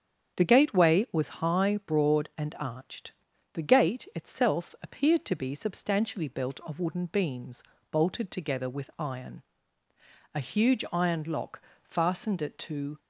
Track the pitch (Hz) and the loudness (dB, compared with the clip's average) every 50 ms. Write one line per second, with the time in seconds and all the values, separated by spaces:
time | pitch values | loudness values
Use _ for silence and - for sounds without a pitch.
0 | _ _ _ _ _ _ _ - - - 240 262 302 294 - 180 170 160 160 180 | _ _ _ _ _ _ _ 0 4 6 8 6 6 6 6 6 6 6 6 4
1 | 233 _ - 160 151 - - - 165 165 170 185 196 202 208 208 _ - 156 151 | 2 _ 0 -2 -2 -2 -4 -4 -2 0 2 2 2 0 0 -2 _ 0 0 2
2 | 147 147 151 151 147 - _ - 151 147 - - 151 127 120 127 - _ - - | 4 4 2 2 0 -4 _ -6 -6 -6 -6 -6 -8 -8 -8 -10 -14 _ -16 -16
3 | _ - _ _ _ _ _ _ _ _ _ 170 151 - 254 269 190 165 233 247 | _ -18 _ _ _ _ _ _ _ _ _ -8 4 4 6 6 6 2 0 -4
4 | - - _ 170 _ - - - 254 208 147 165 - - - _ - - - - | -12 -10 _ -10 _ -10 -2 0 2 2 2 0 -4 -8 -18 _ -18 -18 -6 0
5 | - 302 339 320 - - 170 - - 131 139 - - 208 - - - - 196 202 | 2 4 4 2 2 -2 -4 -2 -2 -6 -6 -4 -4 -4 -4 -4 -2 0 0 0
6 | 220 - - 202 160 135 _ 135 131 131 135 - - - 143 156 180 160 - 180 | 0 -2 -2 -4 -4 -4 _ -4 -4 -4 -4 -8 -10 -10 -6 -4 -4 -2 -2 -4
7 | 180 165 - 202 185 151 127 123 123 127 120 - - _ _ _ _ _ - 151 | -6 -2 -2 -2 0 0 -4 -6 -10 -12 -14 -16 -18 _ _ _ _ _ 2 2
8 | 160 180 - - 226 - - 196 147 - 135 123 127 127 127 143 139 - _ - | 2 2 0 -4 -6 -6 -6 -6 -4 -4 -4 -2 -4 -4 -4 -6 -8 -8 _ -8
9 | 160 139 127 127 127 131 123 131 _ _ _ _ _ _ _ _ _ _ _ _ | -6 -6 -6 -8 -10 -12 -14 -16 _ _ _ _ _ _ _ _ _ _ _ _
10 | _ - - - _ _ _ 147 127 - - 214 220 247 262 214 - - - 175 | _ -20 -20 -20 _ _ _ -6 -6 -2 0 2 4 4 2 0 -2 -4 -2 0
11 | 180 175 170 160 151 160 160 123 120 - - - _ - _ _ _ _ - 175 | 0 0 0 -2 -4 -4 -4 -4 -4 -6 -12 -20 _ -20 _ _ _ _ 0 0
12 | 165 175 185 - - 220 202 165 151 143 - - - - 156 143 143 143 151 - | 2 2 0 -2 -2 -4 -2 -2 -4 -6 -6 -10 -8 -6 -4 -4 -4 -6 -8 -10
13 | _ | _